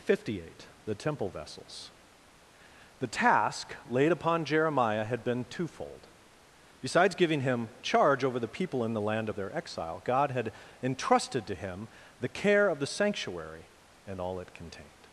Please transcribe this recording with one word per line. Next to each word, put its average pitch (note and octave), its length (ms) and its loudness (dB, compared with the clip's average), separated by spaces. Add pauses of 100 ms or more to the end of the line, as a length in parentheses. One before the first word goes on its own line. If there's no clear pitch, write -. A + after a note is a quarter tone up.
Fifty - 300 0
eight, F2 360 -10 (180)
THE G#2+ 100 -4
TEMPLE D3 340 -4
VESSELS - 600 -14 (1040)
The C3 100 -4
task C#3 680 2 (120)
laid C3+ 240 4
upon E3 340 0
Jeremiah C3+ 600 2
had A#2 180 -4
been B2 220 -2
twofold. - 640 -8 (720)
Besides F3 320 4
giving D#3 280 2
him B2 280 0 (140)
charge D3 400 4
over B2+ 160 2
the A#2 80 -2
people C#3 360 -2
in A2+ 100 0
the A2 80 0
land G#2+ 280 0
of G2+ 80 -4
their G2 180 -6
exile, F2+ 520 -8
God C3 260 2
had A#2 220 -4 (280)
entrusted - 680 0
to G2+ 80 -4
him G2 340 -10 (320)
the B2+ 80 -4
care G3+ 400 4
of D3+ 100 -2
the C#3 80 -2
sanctuary E2+ 800 -4 (400)
and F#2+ 140 -8
all F2+ 180 -4
it F2+ 140 -14
contained. - 600 -18